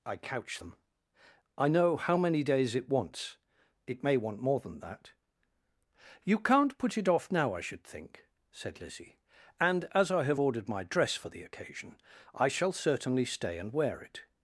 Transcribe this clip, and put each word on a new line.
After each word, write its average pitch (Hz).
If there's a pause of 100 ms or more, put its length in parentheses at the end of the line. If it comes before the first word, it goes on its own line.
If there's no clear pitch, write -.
"I 104
couch -
them. - (800)
I 143
know 170
how 175
many 170
days 131
it -
wants. 123 (480)
It 127
may 143
want 107
more 131
than 80
that." - (1120)
"You 208
can't 269
put -
it 196
off 170
now, 151
I 87
should -
think," - (220)
said -
Lizzie; - (400)
"and 180
as 196
I 175
have 139
ordered 117
my 101
dress 135
for -
the 85
occasion - (340)
I 135
shall 180
certainly 127
stay 87
and 101
wear 135
it." - (180)